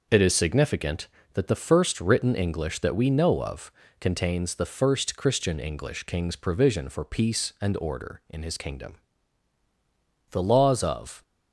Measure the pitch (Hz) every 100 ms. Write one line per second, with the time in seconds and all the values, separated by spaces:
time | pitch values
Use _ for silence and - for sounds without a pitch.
0 | _ 110 92 - 85 123 147 95 76 78
1 | - _ _ - 95 117 - 165 180 -
2 | 85 117 123 123 87 82 78 - 87 87
3 | 131 135 170 80 52 50 - _ _ _
4 | 92 90 90 87 87 - 87 - 135 135
5 | - - 139 - - 78 73 73 71 -
6 | - 90 85 - - 87 139 95 67 -
7 | 76 - 113 113 - _ 101 95 80 64
8 | - - _ 78 80 - 78 65 - -
9 | _ _ _ _ _ _ _ _ _ _
10 | _ _ _ 98 92 123 139 127 85 58
11 | 57 - _ _ _